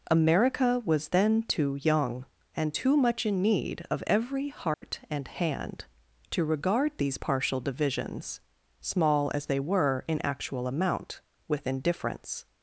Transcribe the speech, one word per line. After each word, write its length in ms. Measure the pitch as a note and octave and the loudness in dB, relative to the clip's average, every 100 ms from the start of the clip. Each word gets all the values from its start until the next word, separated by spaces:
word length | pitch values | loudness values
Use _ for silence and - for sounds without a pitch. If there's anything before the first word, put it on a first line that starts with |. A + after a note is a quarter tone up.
| - | 2
America 720 | E3 D#3+ E3+ B3+ - B3 B3 | 4 6 4 4 2 2 2
was 260 | G#3+ D#3 - | 2 0 2
then 360 | F3+ G#3+ A3 | 2 4 2
too 360 | A3+ - C#3+ C#3 | 0 0 0 0
young, 420 | D#3 D#3 B2+ B2 C3 _ _ | 2 2 0 -4 -10 _ _
and 220 | - D#3 | -2 -2
too 220 | - B3+ D4 | 0 2 4
much 300 | B3 A#3 G#3+ | 2 2 0
in 160 | F#3+ | 2
need 440 | G3+ F3+ - - - | 2 2 0 -6 -4
of 140 | C#3+ - | -4 0
every 440 | G#3+ A#3+ C4+ C#4+ | 0 0 -4 -6
heart 500 | - E3+ D3+ - - - | -6 -4 -4 -6 -14 -6
and 160 | D3 C3+ | -6 -6
hand, 580 | - E3 - - - - _ _ _ _ | -4 -2 -2 -6 -10 -16 _ _ _ _
to 140 | - | -2
regard 480 | D#3 D#3 F3+ A3+ D4 - | 0 0 0 0 0 0
these 200 | C#3 C3 | -4 -2
partial 440 | - C3+ - C3 | -2 -2 0 -2
divisions, 800 | C3 C3+ C#3+ B2+ - - - - _ _ _ _ | -4 -2 -2 -2 -6 -8 -10 -14 _ _ _ _
small 500 | - F3+ D#3 D3 C#3+ | -4 2 4 4 2
as 120 | C#3+ - | -2 -2
they 140 | C#3 | -2
were 440 | C#3+ F#3+ C#3+ C3 - | 0 2 2 0 -2
in 120 | D#3+ | -2
actual 460 | - C3+ - B2+ B2+ | -2 -4 -6 -4 -2
amount, 540 | C#3 F#3 A#2 - - _ _ - | 0 0 -2 -6 -16 _ _ -4
with 180 | D3 - | -2 -2
indifference. 760 | C3+ E3+ E3+ A#2 - - - - _ | 0 0 0 -4 -6 -10 -14 -14 _